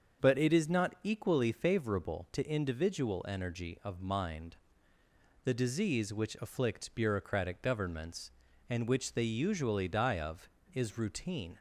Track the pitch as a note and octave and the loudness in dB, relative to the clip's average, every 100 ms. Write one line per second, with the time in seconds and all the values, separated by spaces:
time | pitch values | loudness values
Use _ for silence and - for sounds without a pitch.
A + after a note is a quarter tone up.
0 | _ _ C3 C#3 D#3 E3 D3+ F3+ F3+ - | _ _ 4 6 6 4 4 2 2 -2
1 | G3 G#3+ - D#3 A#2 - E3+ G3 A#2+ G2 | -4 -2 2 4 4 2 2 2 2 -2
2 | E2+ E2 E2 - C#3+ D3+ C#3+ A#2+ F#3 F#3 | -2 -6 -6 -6 -2 0 -2 0 -2 0
3 | B2 F2+ - G2 F2+ F2 F2 F2 G2+ F2+ | -2 -2 -4 -4 -4 -6 -8 -8 -10 -6
4 | F#2+ G2 F2 D#2+ E2 - _ _ _ _ | -2 0 -2 -6 -12 -16 _ _ _ _
5 | _ _ _ _ - A#2+ B2 C#3 G#3+ B2 | _ _ _ _ -4 0 0 0 0 2
6 | G#2 G#2+ A2 - G#2+ - A#2+ - - - | 0 -2 -4 -4 -8 0 0 -2 -10 0
7 | A2 G2+ - G2+ F2+ F2 B2+ A#2 F#2 D#2+ | 2 2 0 -2 0 -2 -2 0 -2 -4
8 | E2 - - - - - - A#2+ A#2 B2+ | -8 -10 -14 -20 -20 -20 -4 -2 2 0
9 | - - A#2 A2+ F3+ G3 B2+ G#2 F#2 G#2 | 0 -2 0 0 0 0 0 2 2 2
10 | B2+ F#2 D2+ E2 - _ _ C3 A2+ A#2 | 0 0 -4 -6 -14 _ _ -4 -4 -2
11 | G#2+ - - F3 E2+ - | -4 -4 -6 -6 -8 -10